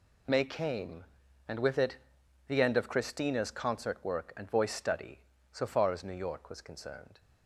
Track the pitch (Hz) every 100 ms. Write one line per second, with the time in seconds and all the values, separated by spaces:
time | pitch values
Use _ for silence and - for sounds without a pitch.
0 | _ _ - 135 135 - 160 117 90 85
1 | 95 _ _ _ - 113 131 135 131 -
2 | _ _ _ _ - 139 127 120 - 131
3 | - - 143 127 101 - 127 110 113 -
4 | 95 87 - - 98 113 107 - - 90
5 | - - _ _ _ - 127 123 101 90
6 | 95 92 92 73 - - - 82 71 69
7 | - - _ _